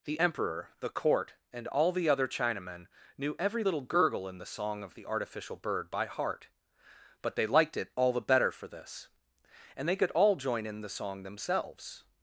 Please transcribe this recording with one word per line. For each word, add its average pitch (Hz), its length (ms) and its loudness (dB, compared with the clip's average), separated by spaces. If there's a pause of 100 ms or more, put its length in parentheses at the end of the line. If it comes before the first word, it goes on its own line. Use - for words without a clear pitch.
The 151 160 -2
emperor, 101 600 0
the 123 100 -4
court, 117 480 2 (160)
and 120 160 -8
all 160 240 2
the 175 180 0
other 135 180 4
Chinamen 92 600 -4 (300)
knew 143 220 -2
every 202 240 0
little 180 220 0
gurgle 123 460 2
in 92 100 -8
the 101 80 -10
song 104 360 -4
of 92 120 -10
the 107 120 -14
artificial 104 500 -4
bird 92 320 -2
by 107 180 -2
heart; 110 420 -4 (720)
but 113 140 -2
they 113 100 2
liked 151 300 4
it 95 180 -4
all 127 180 4
the 120 80 0
better 120 300 4
for - 160 -12
this, - 440 -14 (680)
and 143 120 -4
they 175 60 2
could 185 160 2
all 196 240 6
join 120 320 0
in 107 140 -4
the 104 80 -8
song 98 340 -6
themselves. - 840 -6 (160)